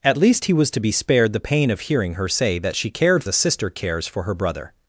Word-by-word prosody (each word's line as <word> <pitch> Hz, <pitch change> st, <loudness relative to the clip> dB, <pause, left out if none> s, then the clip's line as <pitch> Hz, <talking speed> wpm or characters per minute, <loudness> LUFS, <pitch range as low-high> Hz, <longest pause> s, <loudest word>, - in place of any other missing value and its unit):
At 135 Hz, 0 st, +3 dB
least 230 Hz, +8 st, +4 dB
he 190 Hz, -, +2 dB
was 155 Hz, -4 st, +2 dB
to -, -, -3 dB
be 110 Hz, -1 st, -1 dB
spared 115 Hz, 0 st, +3 dB
the 110 Hz, -, -3 dB
pain 145 Hz, 0 st, 0 dB
of 105 Hz, -, -3 dB
hearing 110 Hz, -, -2 dB
her 95 Hz, -1 st, -4 dB
say 85 Hz, 0 st, 0 dB
that 95 Hz, +2 st, -5 dB
she 115 Hz, -, -2 dB
cared 170 Hz, -, +2 dB
a 95 Hz, -, -5 dB
sister -, -, +2 dB
cares 80 Hz, -1 st, -5 dB
for -, -, -7 dB
her -, -, -5 dB
brother. -, -, -6 dB
115 Hz, 270 wpm, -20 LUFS, 95-150 Hz, -, least